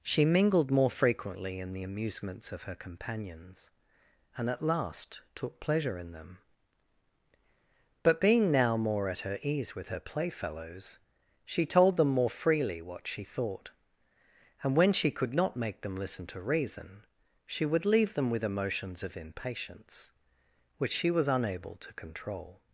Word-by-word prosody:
She 150 Hz, -, +4 dB
mingled 175 Hz, -3 st, +5 dB
more 135 Hz, -1 st, +6 dB
frequently 95 Hz, -6 st, 0 dB
in 95 Hz, 0 st, -7 dB
the 95 Hz, 0 st, -7 dB
amusements 100 Hz, -1 st, -6 dB
of -, -, -9 dB
her -, -, -8 dB
companions, 90 Hz, -1 st, -10 dB, 0.7 s
and 120 Hz, 0 st, -2 dB
at 125 Hz, -, -3 dB
last 165 Hz, +1 st, -2 dB
took -, -, -8 dB
pleasure 150 Hz, -, 0 dB
in 85 Hz, -1 st, -11 dB
them. 85 Hz, +3 st, -16 dB, 1.6 s
But 165 Hz, 0 st, +5 dB
being 210 Hz, -1 st, +6 dB
now 125 Hz, -5 st, +5 dB
more 105 Hz, -3 st, 0 dB
at 90 Hz, -, -5 dB
her 100 Hz, 0 st, -4 dB
ease 145 Hz, -4 st, -2 dB
with -, -, -9 dB
her -, -, -5 dB
playfellows, 90 Hz, -, -5 dB, 0.5 s
she 170 Hz, -, 0 dB
told 180 Hz, +3 st, +7 dB
them 160 Hz, -3 st, +6 dB
more 125 Hz, -3 st, +3 dB
freely 150 Hz, -, +1 dB
what 90 Hz, +1 st, -12 dB
she -, -, -5 dB
thought, -, -, -5 dB, 0.9 s
and 135 Hz, 0 st, +1 dB
when 180 Hz, +5 st, +8 dB
she 155 Hz, -5 st, +4 dB
could 130 Hz, -2 st, -3 dB
not 180 Hz, 0 st, +2 dB
make 115 Hz, -5 st, -4 dB
them 95 Hz, -2 st, -6 dB
listen 95 Hz, -2 st, -4 dB
to 95 Hz, -, -10 dB
reason, 105 Hz, -, -3 dB, 0.4 s
she 155 Hz, -, -2 dB
would 165 Hz, +2 st, +1 dB
leave 215 Hz, 0 st, +4 dB
them 135 Hz, -4 st, +1 dB
with 115 Hz, -1 st, -1 dB
emotions 100 Hz, -3 st, -3 dB
of 95 Hz, -2 st, -7 dB
impatience, 95 Hz, +9 st, -8 dB, 0.7 s
which -, -, 0 dB
she 170 Hz, -, +3 dB
was 165 Hz, -4 st, +2 dB
unable 115 Hz, -9 st, -1 dB
to -, -, -12 dB
control. 80 Hz, 0 st, -10 dB
115 Hz, 155 wpm, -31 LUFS, 95-155 Hz, 1.6 s, when